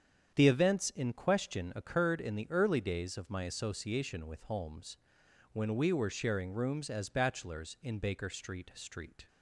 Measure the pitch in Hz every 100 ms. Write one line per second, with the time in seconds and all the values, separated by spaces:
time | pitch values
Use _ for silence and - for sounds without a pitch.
0 | _ _ _ - 139 127 180 196 - -
1 | 123 - - 190 - 101 90 95 - 175
2 | 170 165 117 107 110 175 208 147 98 87
3 | 90 - 90 98 90 - 110 98 104 120
4 | 139 90 80 78 - 107 80 76 - -
5 | _ _ _ - _ 110 110 110 165 170
6 | 104 - 120 101 92 101 127 147 143 107
7 | 98 131 127 - 92 80 80 - 139 110
8 | 101 95 95 - - 92 - - - -
9 | 78 - - _